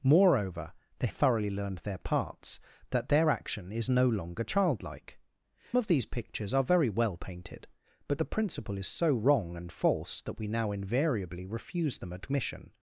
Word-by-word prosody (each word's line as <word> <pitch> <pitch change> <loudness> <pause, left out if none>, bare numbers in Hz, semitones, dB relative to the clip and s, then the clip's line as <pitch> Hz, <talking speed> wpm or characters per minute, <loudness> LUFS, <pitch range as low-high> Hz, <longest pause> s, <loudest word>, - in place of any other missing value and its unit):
Moreover, 115 - +4 0.3
they 125 - +1
thoroughly 115 -5 +2
learned 100 -2 -4
their 95 +2 -5
parts - - -1 0.3
that 125 0 -1
their 155 +2 +5
action 105 -7 -2
is 115 +2 +1
no 125 0 +4
longer 95 -2 -2
childlike. 175 - -1 0.6
Of 250 -3 +3
these 150 - +3
pictures 110 -1 -4
are 135 - +5
very 160 0 +4
well 110 -3 0
painted, 90 0 -11 0.4
but 145 - 0
the 160 - -2
principle 180 - -1
is 95 - -1
so 165 -3 +3
wrong 115 -8 +2
and 85 0 -9
false - - +1
that - - -7
we 110 -2 -4
now 110 -1 -1
invariably 100 - -1
refuse 140 - -2
them 90 - -8
admission. 135 +9 -4
115 Hz, 160 wpm, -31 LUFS, 95-140 Hz, 0.6 s, their